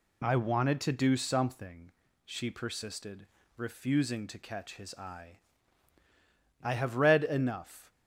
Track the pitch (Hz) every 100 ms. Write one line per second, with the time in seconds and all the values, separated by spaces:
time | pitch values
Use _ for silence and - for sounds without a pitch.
0 | _ _ 117 131 110 120 131 147 - 120
1 | 131 127 - 131 127 - 95 85 85 _
2 | _ _ - - 120 - 120 - 107 -
3 | 104 98 101 _ _ - 117 - 127 143
4 | 123 117 101 104 - 107 - - 98 -
5 | 95 87 85 87 _ _ _ _ _ _
6 | _ _ _ _ _ _ 123 123 131 117
7 | 147 156 151 139 127 101 - - - _